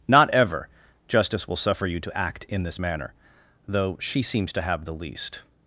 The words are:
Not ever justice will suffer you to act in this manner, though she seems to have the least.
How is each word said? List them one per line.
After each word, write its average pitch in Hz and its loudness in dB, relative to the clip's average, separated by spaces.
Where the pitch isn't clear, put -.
Not 143 8
ever 92 2
justice 107 2
will 87 -2
suffer - 0
you 87 -2
to - -8
act 90 -6
in 98 -4
this 85 -6
manner, 85 -4
though 98 0
she - -4
seems 101 0
to 92 -4
have 85 -4
the 82 -8
least. - -10